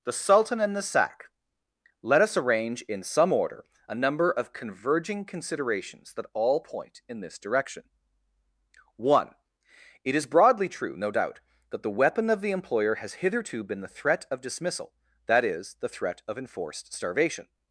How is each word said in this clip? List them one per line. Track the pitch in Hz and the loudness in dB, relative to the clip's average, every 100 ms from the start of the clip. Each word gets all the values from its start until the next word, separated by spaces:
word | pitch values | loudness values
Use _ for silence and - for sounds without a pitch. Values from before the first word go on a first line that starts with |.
The | - | -6
Sultan | - - 202 220 233 | -4 6 6 6 0
and | 208 | 0
the | 202 | -2
Sack | 196 139 95 - - _ _ _ _ _ _ _ | 0 0 0 -4 -20 _ _ _ _ _ _ _
Let | 110 147 | 2 4
us | 165 | 4
arrange | - 127 110 113 123 | 2 2 2 0 -8
in | - 98 | -8 -8
some | - - 180 | -2 2 4
order | 131 85 - - _ - | 4 0 -6 -18 _ -10
a | |
number | 113 135 151 175 | -2 -2 2 0
of | 120 117 | 0 -4
converging | - 117 92 117 160 170 202 | -8 -12 -6 0 0 0 -8
considerations | 202 180 - 151 127 101 - - - | -8 -10 -6 -4 -2 -4 -6 -18 -12
that | - - | -12 -8
all | 110 117 151 | 0 2 2
point | - 101 62 - - | -2 -12 -12 -18 -14
in | 113 | -12
this | 85 - | -12 -12
direction. | 101 127 135 - _ _ _ _ _ _ _ _ _ - _ - | -2 -2 -2 -12 _ _ _ _ _ _ _ _ _ -20 _ -4
(One) | 120 135 80 _ _ _ _ - - _ | 4 4 4 _ _ _ _ -20 -20 _
It | 131 | -2
is | 143 135 | -2 4
broadly | 151 226 226 190 | 6 6 6 -2
true, | - - 87 | -4 -8 -4
no | 104 | -2
doubt, | 107 85 - _ _ _ | 0 -2 -6 _ _ _
that | 110 | -6
the | 113 101 | -4 2
weapon | 139 - 220 | 2 2 0
of | 214 | 0
the | 208 | 0
employer | 190 - 117 107 110 | -4 0 0 2 0
has | 104 - | -6 -4
hitherto | 185 233 214 120 | -2 -2 -4 -8
been | 101 98 | -6 -8
the | 95 | -8
threat | - 143 170 - | -4 0 0 -2
of | 127 | -8
dismissal, | 127 - 175 - - _ _ _ | -8 -6 -6 -6 -12 _ _ _
that | - 117 | 2 4
is, | 117 82 98 - | 4 -2 -8 -8
the | 123 | -8
threat | - 90 - - | -4 -6 -6 -8
of | 107 | -10
enforced | 127 - 80 - - | -8 -8 -8 -10 -14
starvation. | - 92 95 165 - - _ _ | -8 -4 0 0 -2 -16 _ _